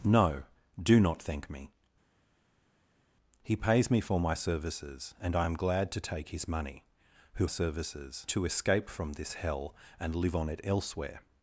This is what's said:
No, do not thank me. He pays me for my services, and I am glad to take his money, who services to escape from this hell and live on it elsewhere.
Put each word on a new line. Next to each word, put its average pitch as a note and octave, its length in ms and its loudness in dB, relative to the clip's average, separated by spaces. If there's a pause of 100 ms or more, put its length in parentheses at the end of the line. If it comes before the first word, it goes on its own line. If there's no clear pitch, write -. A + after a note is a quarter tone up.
No, G2 400 6 (380)
do A2+ 180 8
not F2 220 6
thank D2 260 -6
me. C#2 260 -14 (1700)
He A2+ 120 2
pays A#2 360 4
me A2+ 100 4
for F#2 180 0
my E2 140 2
services, D2+ 880 -4
and E2+ 140 -2
I E2+ 100 2
am E2 80 -2
glad F#2 380 -2
to G2+ 80 -6
take D#2 300 -8
his - 180 -8
money, D2 380 -8 (480)
who F#2 120 0
services D#2 800 -6
to F#2 180 -2
escape - 420 0
from D#2 260 -6
this D2+ 200 -10
hell D2+ 400 -6 (260)
and D#2+ 140 -4
live F2 220 0
on D#2 140 0
it D#2 140 -6
elsewhere. G2 600 -4 (180)